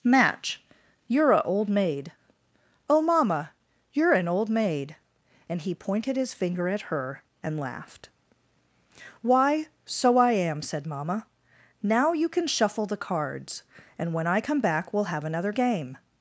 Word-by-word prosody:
Match! 255 +1 +4 0.4
You're 270 +3 +5
a - - +6
old 205 +4 0
maid. 175 -9 0 0.8
Oh, 305 +2 +6
Mamma! 325 0 +2 0.4
You're 330 +4 +5
an 180 -2 +3
old 195 +6 0
maid!" 160 -10 -1 0.5
And 170 +1 -5
he 180 +2 -4
pointed 215 +9 -3
his 260 -2 -2
finger 180 -1 -2
at 200 +3 -2
her 140 -3 -5 0.2
and 155 -1 -4
laughed. 135 -3 -10 1.1
"Why, 265 +6 +4 0.2
so 250 -1 +3
I 245 -1 +7
am," 165 -7 0
said 150 -1 -6
mamma. 160 +8 -5 0.6
"Now 240 +10 +3
you 330 0 0
can 335 0 -1
shuffle 215 -5 +1
the 210 0 -5
cards, 150 - -5 0.3
and 165 +1 -4
when 165 0 -2
I 180 +5 +3
come 285 +5 -1
back 170 -1 0
we'll 205 0 +1
have 150 -5 -4
another 170 +6 -2
game." 205 - -1
205 Hz, 150 wpm, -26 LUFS, 160-250 Hz, 1.1 s, I